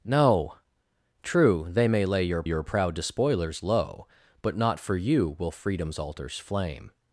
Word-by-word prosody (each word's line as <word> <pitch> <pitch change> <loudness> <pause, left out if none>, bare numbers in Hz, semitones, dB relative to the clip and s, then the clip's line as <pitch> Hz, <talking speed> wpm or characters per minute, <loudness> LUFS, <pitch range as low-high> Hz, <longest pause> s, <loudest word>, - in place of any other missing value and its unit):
No! 125 - +4 0.7
True, 80 0 +4
they 120 +7 +4
may 105 -3 +3
lay 95 -1 +1
your 85 -2 -1
your 80 -1 -2
proud 95 -1 -1
despoilers 80 -1 -1
low, - - -1 0.3
But - - -3
not 115 0 +1
for 100 - -2
you 90 - +1
will 85 -2 -3
Freedom's 85 -6 -5
altars 75 -1 -8
flame. 95 -6 -6
90 Hz, 150 wpm, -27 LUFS, 80-105 Hz, 0.7 s, No